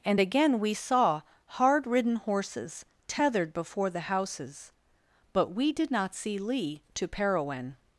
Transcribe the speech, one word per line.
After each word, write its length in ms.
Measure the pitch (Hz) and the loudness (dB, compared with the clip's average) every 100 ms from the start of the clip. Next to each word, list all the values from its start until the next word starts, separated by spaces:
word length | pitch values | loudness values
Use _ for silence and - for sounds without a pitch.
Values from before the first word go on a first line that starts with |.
And 160 | 196 202 | 2 2
again 420 | 190 262 302 233 | 4 4 4 4
we 140 | 214 | 0
saw 480 | 208 - 254 214 151 - _ _ | -2 0 4 4 2 -6 _ _
hard 400 | - 254 294 247 | 2 4 4 2
ridden 300 | 247 240 233 | 0 2 -2
horses 680 | - 202 196 - 156 - - _ - | -2 -2 -2 -8 -10 -14 -20 _ -8
tethered 440 | - 294 220 160 | 0 2 2 -2
before 380 | 170 160 - 196 | -4 -6 -2 -2
the 120 | 175 | -4
houses. 720 | 160 190 190 - 135 - - _ _ _ _ _ _ | -2 -2 -2 -8 -12 -14 -20 _ _ _ _ _ _
But 200 | 190 165 | 0 0
we 200 | 185 294 | 2 0
did 200 | 294 320 | 2 0
not 220 | 233 190 | 0 -2
see 240 | - 214 202 | -4 -6 -4
Lee 440 | 202 262 156 147 _ | -2 -2 -4 -6 _
to 140 | - 175 | -8 -6
Parowan. 680 | - 202 180 143 131 127 131 _ | -2 0 0 -2 -6 -8 -12 _